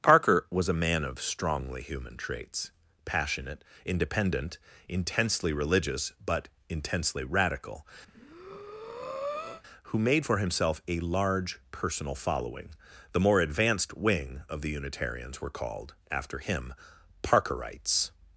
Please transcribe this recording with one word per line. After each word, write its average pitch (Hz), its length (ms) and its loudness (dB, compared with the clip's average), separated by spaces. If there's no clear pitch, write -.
Parker 151 480 8
was 87 180 2
a 92 60 2
man 82 300 2
of 65 180 -6
strongly 65 640 -2
human 62 340 -8
traits, - 540 -8
passionate, 73 580 -4
independent, 87 720 0
intensely 92 640 0
religious, 73 600 0
but 80 240 -2
intensely 80 540 -4
radical, 69 600 -2
who - 140 -2
made 135 260 4
for 110 160 2
himself 87 500 0
a 85 120 0
large 92 600 0
personal 73 420 -4
following. 65 640 -4
The 90 80 4
more 98 220 8
advanced 92 560 2
wing 73 500 0
of 76 140 -6
the 76 80 -2
Unitarians 65 720 -6
were - 80 -4
called, 53 460 -8
after 67 260 -4
him, 65 380 -4
"Parkerites." - 880 2